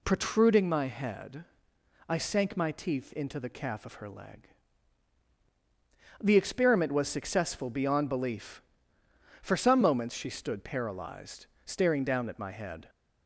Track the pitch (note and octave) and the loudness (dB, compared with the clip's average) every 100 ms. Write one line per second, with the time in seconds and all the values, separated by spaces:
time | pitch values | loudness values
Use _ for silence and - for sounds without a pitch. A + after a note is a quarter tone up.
0 | - F#3 - A3 A3+ G#3 F#3 D#3 C3+ A#2+ | 0 -2 0 6 6 6 4 0 -2 -4
1 | C3 F#2+ G2+ C3+ E3+ _ _ _ _ _ | -8 -8 -12 -16 -18 _ _ _ _ _
2 | - E3 - G3+ G3 F#3+ E3 D3+ - C#3 | -4 -2 0 0 0 0 -2 -2 -2 -2
3 | - - C#3 D3 A#2+ - C3+ G#2+ A2+ - | -2 -6 -6 -6 -8 -6 -6 -6 -10 -12
4 | G#2 G2+ G#2 G#2 - _ _ _ _ _ | -12 -12 -16 -18 -20 _ _ _ _ _
5 | _ _ _ _ _ _ _ _ _ _ | _ _ _ _ _ _ _ _ _ _
6 | - - G3+ G3+ - - B3+ G#3+ D#3 C#3+ | -20 -2 6 6 6 2 4 6 4 0
7 | C#3+ D3+ - F#3+ E3 - B2+ B2 C3+ D3 | 0 -4 0 0 0 -4 -6 -2 0 0
8 | D3 B2+ B2+ G#2+ - - _ _ _ _ | 0 -2 -2 -4 -10 -20 _ _ _ _
9 | _ _ _ - - F#3+ A#3+ C4 G3 B2+ | _ _ _ -20 -2 2 4 6 6 4
10 | A#2 - C3 - - G#2 - C3 A2+ F#2+ | -2 -8 -10 -8 -6 -6 -6 -4 -4 -6
11 | E2 F#2+ - - - _ - - F3+ D3 | -10 -12 -16 -18 -20 _ -14 0 2 2
12 | C3+ B2+ A#2 F2+ G2 G2+ G2+ E2 - _ | 0 0 -2 -6 -10 -8 -10 -10 -16 _
13 | _ _ | _ _